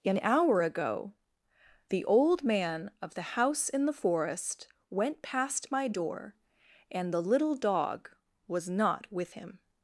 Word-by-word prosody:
An 195 -1 +2
hour 265 - +5
ago 170 +4 -2 0.8
the 190 -2 -1
old 285 - +5
man 190 - 0
of 185 -4 -10
the 180 - -7
house 250 - +1
in 275 0 +1
the 300 - +1
forest 170 - -1 0.2
went 220 +11 -2
past 265 +2 -2
my 270 0 +1
door 200 -1 -5 0.5
and 180 -1 -4
the 170 - +2
little 275 - +3
dog 210 -7 -1 0.4
was 180 0 -4
not 205 +3 +1
with 180 -1 -5
him. 185 +2 -15
200 Hz, 145 wpm, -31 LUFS, 180-270 Hz, 0.8 s, hour